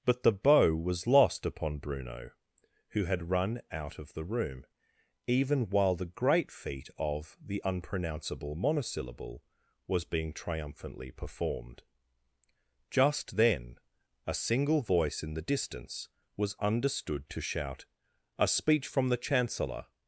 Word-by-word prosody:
But 125 0 +2
the - - +8
bow 110 - +6
was 90 +2 -2
lost 135 +3 +6
upon 75 -1 -3
Bruno, 70 -4 -7 0.6
who 105 -3 0
had 85 -2 -2
run 95 +6 +1
out 75 -1 -6
of 75 0 -12
the 80 - -5
room, 80 - -3 0.6
even 130 -2 +2
while 100 -2 +4
the 90 0 -5
great 85 - +2
feat 65 -2 -8
of 75 0 -3
The 100 0 -5
Unpronounceable 85 -5 -3
Monosyllable 125 - -2 0.4
was 90 -2 0
being 80 -2 -2
triumphantly 75 -5 -7
performed. - - -6 1.1
Just 140 -1 +3
then, 70 - +3 0.5
a - - -3
single 145 +5 +2
voice 85 -9 +1
in 80 0 -6
the 80 - -4
distance 95 - -3 0.3
was 100 0 -1
understood 105 - 0
to - - -5
shout - - -4 0.5
"A - - +5
speech 155 -3 +3
from 130 -2 +1
the 125 - +3
Chancellor!" 125 -1 -1
90 Hz, 130 wpm, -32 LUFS, 75-120 Hz, 1.1 s, the